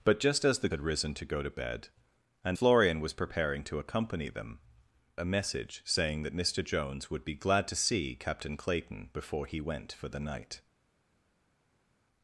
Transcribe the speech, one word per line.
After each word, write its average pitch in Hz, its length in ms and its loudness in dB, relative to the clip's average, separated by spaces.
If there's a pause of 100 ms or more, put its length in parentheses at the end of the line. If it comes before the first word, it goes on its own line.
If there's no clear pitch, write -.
But 107 160 6
just 143 240 2
as 135 160 4
the 98 100 0
had 73 120 -2
risen 76 340 0
to 78 100 -8
go 73 160 -2
to 71 80 -2
bed, 60 400 -6 (540)
and 92 140 0
Florian 101 480 6
was 78 140 -2
preparing 76 500 0
to 76 160 -4
accompany 92 500 -2
them, 53 300 -10 (600)
A 87 40 -2
message 92 600 -2
saying 76 380 0
that 73 120 -4
Mister 87 280 0
Jones 69 480 -2
would 73 140 -4
be 78 100 -4
glad 98 340 2
to - 60 -6
see 76 440 0
Captain 73 380 -4
Clayton 76 560 -4
before 73 340 -4
he 80 140 -4
went 73 320 -6
for - 160 -10
the 71 120 -6
night. 71 400 -6 (1600)